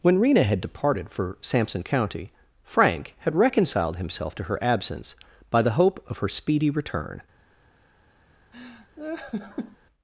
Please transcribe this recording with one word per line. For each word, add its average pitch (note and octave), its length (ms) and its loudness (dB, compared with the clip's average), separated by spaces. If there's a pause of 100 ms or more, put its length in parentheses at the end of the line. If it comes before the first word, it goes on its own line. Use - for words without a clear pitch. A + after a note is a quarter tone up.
When F3+ 180 6
Rena A#3+ 240 6
had G2 180 2
departed F#2+ 480 -2
for F#2 320 -4
Sampson G#2+ 420 0
County, G#2 480 -2 (320)
Frank C3 560 2
had D#3 160 -2
reconciled D#3+ 640 2
himself E2 380 -6
to - 80 -8
her F#2 200 -4
absence G#2 520 -2 (340)
by A#2 120 4
the A2+ 100 2
hope F3+ 380 2
of - 100 -6
her G2+ 100 -2
speedy D3+ 400 0
return. C#3 520 -6 (2750)